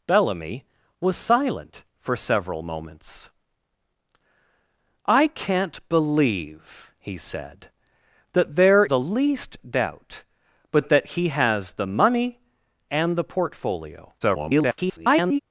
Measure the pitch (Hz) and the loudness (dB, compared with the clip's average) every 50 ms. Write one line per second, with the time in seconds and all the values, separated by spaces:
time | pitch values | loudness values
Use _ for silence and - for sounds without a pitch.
0 | _ - 175 214 185 117 95 85 80 78 101 135 _ _ _ _ _ _ _ _ | _ 2 2 4 4 2 -2 -4 -6 -8 -10 -10 _ _ _ _ _ _ _ _
1 | 170 185 180 - - - 233 254 285 262 175 - - - - - _ _ _ _ | -2 -2 -2 -2 0 2 2 2 2 -2 -4 -6 -10 -14 -20 -20 _ _ _ _
2 | _ - 123 117 - - 120 104 87 92 87 80 82 82 80 80 80 78 80 78 | _ -4 -4 -4 0 0 0 0 0 -4 -8 -8 -6 -6 -8 -8 -8 -12 -16 -18
3 | - - - - - - _ _ _ _ _ _ _ _ _ _ _ _ _ _ | -20 -18 -18 -18 -18 -20 _ _ _ _ _ _ _ _ _ _ _ _ _ _
4 | _ _ _ _ _ _ _ _ _ _ _ _ _ _ _ _ _ _ _ _ | _ _ _ _ _ _ _ _ _ _ _ _ _ _ _ _ _ _ _ _
5 | _ - 214 262 302 302 _ - - - 190 180 190 170 - - _ _ 165 165 | _ 2 4 4 4 2 _ -6 -4 -2 0 0 -2 -4 -8 -18 _ _ 0 0
6 | 156 151 151 151 147 120 104 90 78 73 78 80 _ - - - - _ _ _ | 2 2 2 4 4 4 2 -2 -6 -10 -14 -20 _ -20 -20 -20 -20 _ _ _
7 | _ 107 95 85 - - - 80 69 71 76 _ - - _ _ _ _ _ _ | _ -10 -10 -10 -10 -8 -8 -8 -10 -12 -18 _ -20 -20 _ _ _ _ _ _
8 | _ _ _ _ _ _ - 180 175 - 143 170 185 190 196 202 208 - 139 127 | _ _ _ _ _ _ 0 0 0 0 2 4 6 6 6 6 4 4 2 0
9 | 127 165 208 247 277 294 285 254 - - - - - 127 120 131 110 82 76 - | 0 -2 -2 0 0 0 -2 -2 -6 -12 -14 -20 -14 -4 -2 -2 -2 -2 -6 -12
10 | _ _ - - _ _ _ _ _ _ _ _ _ _ - 147 - - 151 143 | _ _ -20 -20 _ _ _ _ _ _ _ _ _ _ 0 0 2 4 2 2
11 | - - - 175 175 165 135 147 131 117 110 104 95 92 - - 101 95 98 113 | 2 0 -4 -4 -2 -2 0 0 2 2 2 0 -4 -8 -6 -6 -6 -4 2 2
12 | 180 240 247 240 247 247 240 _ _ _ _ _ _ _ _ _ _ _ 147 151 | 2 2 2 0 -2 -4 -6 _ _ _ _ _ _ _ _ _ _ _ -2 -2
13 | 165 170 175 165 156 - - 190 175 - - - - 117 95 82 78 76 76 78 | 0 0 0 -2 -4 -4 -2 -4 -4 -4 -6 -6 -6 -6 -4 -4 -8 -12 -16 -18
14 | 85 - _ _ - 107 95 87 76 80 135 151 151 127 - - 180 185 - - | -20 -20 _ _ 0 0 0 0 0 0 2 2 2 2 -2 -2 -6 -6 -6 -2
15 | 165 240 285 320 175 180 285 285 _ _ | 0 2 2 2 2 2 0 -2 _ _